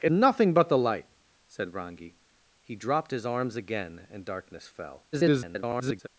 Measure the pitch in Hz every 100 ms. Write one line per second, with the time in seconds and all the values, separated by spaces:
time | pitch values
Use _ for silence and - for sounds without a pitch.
0 | 160 175 262 - 208 165 - 135 120 98
1 | - _ _ _ _ - 95 92 87 85
2 | 82 87 _ _ _ _ - 107 110 151
3 | - 127 117 120 127 117 95 110 87 85
4 | 98 101 92 92 - 82 - - 76 67
5 | _ 147 165 139 90 87 120 123 127 104
6 | -